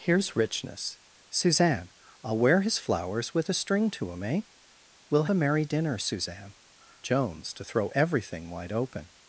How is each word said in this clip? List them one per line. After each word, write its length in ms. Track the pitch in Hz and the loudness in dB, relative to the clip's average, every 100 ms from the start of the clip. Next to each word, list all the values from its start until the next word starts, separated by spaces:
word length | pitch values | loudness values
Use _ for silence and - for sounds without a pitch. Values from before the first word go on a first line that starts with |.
Here's 320 | - 175 196 | 4 2 2
richness, 600 | - 110 - - - - - - - - | 0 0 -2 -8 -8 -8 -8 -20 -20 -4
Suzanne! 640 | - 180 160 175 110 90 - - - | 0 4 4 4 2 -6 -18 -20 -14
I'll 160 | 117 113 | -4 4
wear 220 | 123 180 | 6 6
his 180 | 202 - | 4 0
flowers 560 | - 90 90 107 - | 0 0 0 -4 -2
with 140 | 170 160 | -2 0
a 40 | |
string 380 | 180 - 196 220 | -2 0 0 0
to 200 | - 90 | -2 -6
'em, 120 | 87 | -4
eh? 180 | 101 170 - - - - - - - | -2 -2 -4 -20 -20 -20 -20 -20 0
We'll 140 | 147 151 | 0 2
a 60 | |
merry 300 | 196 143 151 | 2 2 2
dinner, 340 | 151 151 160 107 | 0 0 0 -2
Suzanne! 560 | - 101 90 90 98 - - - - - | -2 -4 -6 -8 -16 -20 -20 -20 -20 -18
Jones 500 | - 127 120 78 - | -2 0 0 -6 -12
to 100 | - | -12
throw 240 | 101 117 101 | -2 0 2
everything 600 | 135 165 143 - 82 85 | 2 2 0 -2 -10 -10
wide 220 | 87 87 | -10 -4
open. 380 | 110 127 - 78 - | -4 -4 -8 -14 -20